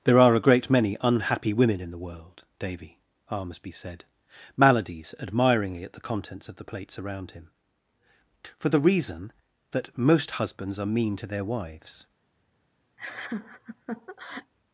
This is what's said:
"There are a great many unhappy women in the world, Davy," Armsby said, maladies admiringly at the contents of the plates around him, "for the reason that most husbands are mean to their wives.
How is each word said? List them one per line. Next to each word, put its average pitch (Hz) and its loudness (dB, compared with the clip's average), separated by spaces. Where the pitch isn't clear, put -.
"There 127 8
are 123 10
a 113 4
great 123 4
many 113 2
unhappy 117 0
women 110 2
in 87 -10
the 87 -12
world, 85 -14
Davy," 87 -10
Armsby 92 -8
said, 87 -14
maladies 107 4
admiringly 104 0
at - -14
the - -18
contents 101 -8
of 95 -16
the - -16
plates - -12
around 98 -10
him, 82 -20
"for 156 -2
the 147 4
reason 131 0
that - -6
most 143 4
husbands 98 -6
are 101 -4
mean 107 -2
to - -10
their 101 -6
wives. 95 -10